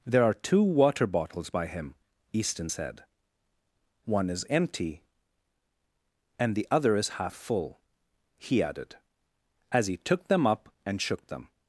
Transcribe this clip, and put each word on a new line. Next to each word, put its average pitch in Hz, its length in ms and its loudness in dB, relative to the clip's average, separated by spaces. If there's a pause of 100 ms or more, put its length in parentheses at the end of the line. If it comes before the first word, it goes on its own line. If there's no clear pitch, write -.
"There 123 200 4
are 110 100 4
two 196 300 2
water 143 420 4
bottles 87 460 -4
by 85 180 -4
him," 80 280 -8 (360)
Easton 95 400 -4
said; 67 380 -10 (960)
"one 101 240 0
is 90 220 -4
empty 95 540 -4 (1300)
and 117 160 0
the 104 160 -2
other 135 280 2
is - 180 -4
half 92 160 -6
full," 87 480 -6 (560)
he 113 260 0
added - 360 -6 (760)
as 117 160 0
he 92 100 -4
took - 300 -4
them 165 220 2
up - 200 -2 (160)
and 98 160 -4
shook - 280 -6
them. 62 200 -14 (200)